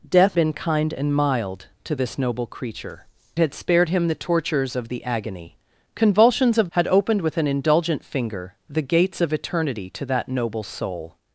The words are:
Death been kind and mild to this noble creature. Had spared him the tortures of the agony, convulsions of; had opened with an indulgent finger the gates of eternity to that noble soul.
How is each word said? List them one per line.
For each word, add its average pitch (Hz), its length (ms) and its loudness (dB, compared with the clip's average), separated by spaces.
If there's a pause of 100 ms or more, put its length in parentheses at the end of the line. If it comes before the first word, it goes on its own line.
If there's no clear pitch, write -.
Death 180 280 6
been 156 180 2
kind 156 400 -2
and 143 220 -2
mild 123 520 0 (180)
to 156 100 -4
this 127 220 -4
noble 123 300 -2
creature. - 600 -10 (320)
Had 160 160 2
spared 170 340 2
him 170 200 0
the 160 60 0
tortures 151 600 -2
of 120 140 -4
the 123 160 -6
agony, 104 540 -6 (360)
convulsions 226 640 4
of; 196 140 0
had 170 160 0
opened 202 340 2
with 160 160 -2
an 151 100 0
indulgent 151 560 0
finger 104 520 -6 (140)
the 151 120 -2
gates 175 400 0
of 151 100 0
eternity 143 600 -4
to - 140 -8
that 127 220 -2
noble 117 360 -2
soul. 87 520 -8 (180)